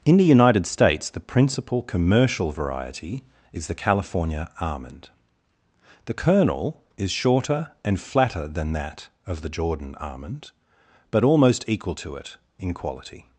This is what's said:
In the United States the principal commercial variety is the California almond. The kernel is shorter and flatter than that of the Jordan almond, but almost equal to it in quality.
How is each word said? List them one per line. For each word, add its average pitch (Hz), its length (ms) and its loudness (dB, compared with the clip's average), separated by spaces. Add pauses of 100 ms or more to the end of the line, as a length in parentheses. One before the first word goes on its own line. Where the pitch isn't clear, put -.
In 160 140 6
the 185 140 6
United 123 340 8
States - 460 2
the - 80 -12
principal 127 640 -2
commercial 101 680 0
variety 71 720 -8 (300)
is 82 140 -10
the 92 80 -6
California 85 760 -2 (100)
almond. 71 520 -10 (920)
The 117 100 -6
kernel 147 640 0 (160)
is 98 140 -4
shorter 131 640 -2 (120)
and 98 160 0
flatter 87 460 -2
than 78 260 -4
that 76 360 -8 (180)
of 80 160 -8
the 78 60 -8
Jordan 76 500 -6
almond, 76 520 -12 (580)
but 107 120 2
almost 135 460 4
equal 98 280 -2
to 71 200 -12
it - 220 -16 (200)
in 92 140 -4
quality. - 540 -10 (120)